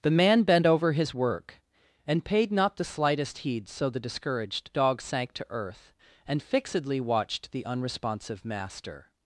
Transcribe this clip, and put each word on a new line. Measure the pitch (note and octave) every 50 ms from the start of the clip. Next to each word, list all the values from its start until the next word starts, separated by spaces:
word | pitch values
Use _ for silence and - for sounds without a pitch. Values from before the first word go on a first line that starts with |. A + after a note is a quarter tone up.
| -
The | D#3
man | D#3+ E3 F3+ G3 A3 A#3 G#3+
bent | F3 E3+ E3+ E3
over | E3 D#3+ D#3 E3+ E3 D3
his | D3+ D#3+ C#3 -
work | B2 B2+ A#2+ G2+ E2+ - - - _ _ _ _ _ _ _ _ _ _
and | - D3+ E3 -
paid | - G3 G#3+ A3+ G#3
not | G#3 G3 F#3+ G3+ _
the | - F3
slightest | - - - D3+ D3 D3 D3 C#3+ - - -
heed, | - C#3+ B2 A2+ G2+ -
so | - - D3 C3+
the | A#2 B2+
discouraged | A2+ A#2+ - - - D3 C3 A#2 A2 G2 - - _ - -
dog | D3 C3+ C3 C3 A2+
sank | - - - C3 B2 - _
to | - - _
earth | - A#2 G#2 F#2 - - - _ _ _ _ _ _ _ _
and | - C#3+ D3+
fixedly | - - - C4+ C4 - - F#3 C#3 C3+ C#3 C3+
watched | B2 A#2 A#2 A2 G#2 - - - - -
the | - C3 -
unresponsive | A#2+ B2 B2+ B2+ B2 - - - A2+ G#2+ G#2 - - A2 F#2 -
master. | A2+ G#2+ G2+ F#2+ F#2+ - - - F#2+ D2+ C#2 - _ _ _ _